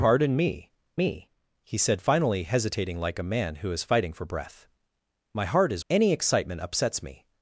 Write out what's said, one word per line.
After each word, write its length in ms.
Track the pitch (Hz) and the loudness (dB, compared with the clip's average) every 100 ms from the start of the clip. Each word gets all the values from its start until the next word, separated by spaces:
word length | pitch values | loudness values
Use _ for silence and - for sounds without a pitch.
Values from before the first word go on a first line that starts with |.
"Pardon 340 | 120 127 147 | 6 4 4
me 360 | 131 170 - - _ _ - | 2 0 -2 -14 _ _ -2
me," 340 | 185 80 - _ _ _ | -2 -2 -16 _ _ _
he 140 | _ 113 | _ -2
said 240 | - 98 | 0 2
finally, 400 | - 156 143 98 | 2 2 2 0
hesitating 580 | 82 123 107 - 92 85 | 0 0 0 -2 -4 -2
like 200 | 85 87 | -4 -4
a 40 | |
man 340 | 90 113 90 76 | -4 -2 -2 -4
who 140 | 101 | -4
is 120 | 85 | -4
fighting 280 | - 120 87 | 2 2 2
for 140 | - | -8
breath. 420 | 85 82 - - _ _ _ _ _ _ _ | -6 -6 -8 -18 _ _ _ _ _ _ _
"My 140 | 107 | -6
heart 260 | 95 151 180 | 0 2 2
is; 140 | 90 - | -2 0
any 240 | 196 220 | 2 4
excitement 480 | 160 - 113 85 87 | 2 0 0 0 -6
upsets 420 | 90 - 123 - | -6 -2 -2 -4
me. 220 | 69 67 _ _ | -10 -16 _ _